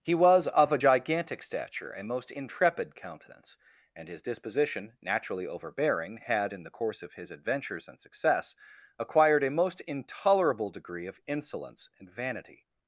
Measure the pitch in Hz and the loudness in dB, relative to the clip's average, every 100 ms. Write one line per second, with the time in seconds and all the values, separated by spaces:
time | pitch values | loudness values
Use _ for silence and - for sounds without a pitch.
0 | - 170 180 185 147 - 147 143 135 131 | 0 6 8 8 6 4 6 6 6 6
1 | 127 160 165 131 - 90 - - 76 - | 2 -4 -4 -10 -6 -6 -6 -10 -10 -10
2 | 104 123 - 143 135 - 175 175 82 - | -6 -6 -6 -12 -10 2 2 2 -8 -8
3 | 90 80 - - - - _ _ _ 82 | -14 -14 -18 -18 -18 -20 _ _ _ -16
4 | 82 82 - 113 113 113 147 101 104 _ | -12 -10 -8 -8 -4 0 0 -2 -10 _
5 | - 110 - 95 87 85 80 - 151 95 | -4 -4 -4 -6 -6 -8 -10 -2 0 0
6 | 85 110 - 110 101 98 82 - 113 104 | -4 -12 -2 0 0 -6 -14 -6 -4 -4
7 | 87 - 87 78 78 117 - 85 - - | -12 -14 -14 -8 -4 -4 -4 -10 -10 -18
8 | - - 160 101 - - - - _ _ | -16 -2 0 0 -2 -14 -20 -20 _ _
9 | 113 156 156 151 139 147 185 - - 143 | 0 4 6 4 2 0 0 -2 -8 -8
10 | - - 196 196 170 110 104 90 87 87 | -8 -2 4 4 4 2 -4 -6 -10 -8
11 | 87 - - 147 143 85 67 113 - _ | -8 -10 -8 -6 -6 -8 -10 -14 -16 _
12 | 92 98 127 107 - - _ _ | -18 -10 -8 -8 -12 -20 _ _